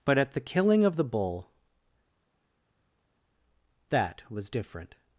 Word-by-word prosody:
But 140 -1 +3
at 140 0 +2
the - - -4
killing 210 +3 +4
of 195 -5 +3
the 165 - +1
bull, 95 - -5 2.4
that - - -1
was 105 -1 -9
different. 105 - -9
140 Hz, 115 wpm, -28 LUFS, -, 2.4 s, killing